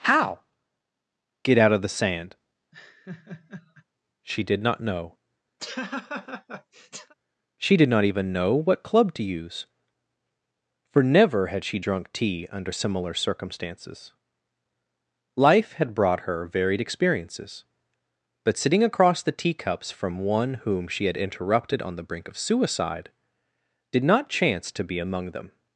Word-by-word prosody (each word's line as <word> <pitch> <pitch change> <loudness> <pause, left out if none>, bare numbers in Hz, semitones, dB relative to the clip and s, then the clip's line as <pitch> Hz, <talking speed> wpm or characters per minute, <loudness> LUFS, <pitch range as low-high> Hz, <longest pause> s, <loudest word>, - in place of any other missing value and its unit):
How - - +4 1.0
get 130 -2 +6
out 110 -1 +8
of 105 -3 +2
the 105 - -3
sand? 90 -2 -3 1.9
She - - -4
did 100 +1 -1
not 120 -1 0
know. 90 -7 -6 2.4
She 195 - +5
did 150 -6 +7
not 110 -4 +4
even 100 -2 -1
know 90 0 +1
what 160 +7 +1
club 225 -4 +4
to 115 - -6
use. 85 -3 -8 1.3
For 145 - +6
never 130 - +5
had 100 +2 -5
she 105 - -3
drunk 95 -1 -4
tea 90 -7 -3
under 95 -2 -7
similar 90 -3 -3
circumstances. - - -6 1.2
Life 155 - +6
had 155 -10 -2
brought 95 -4 +2
her 85 -1 -5
varied 95 +5 0
experiences, 160 - -3 0.8
but - - +1
sitting 195 +7 +4
across 185 -6 +4
the 155 - -1
teacups 170 +2 -4
from 90 -2 -6
one 110 +7 -1
whom 95 -7 -4
she - - -2
had - - -1
interrupted - - -1
on 90 -2 -9
the 85 - -10
brink 85 0 -10
of - - -16
suicide - - -1 0.8
did - - +1
not - - +4
chance - - 0
to - - -5
be 90 - -6
among 90 +1 -5
them. - - -12
100 Hz, 135 wpm, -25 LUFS, 90-130 Hz, 2.4 s, out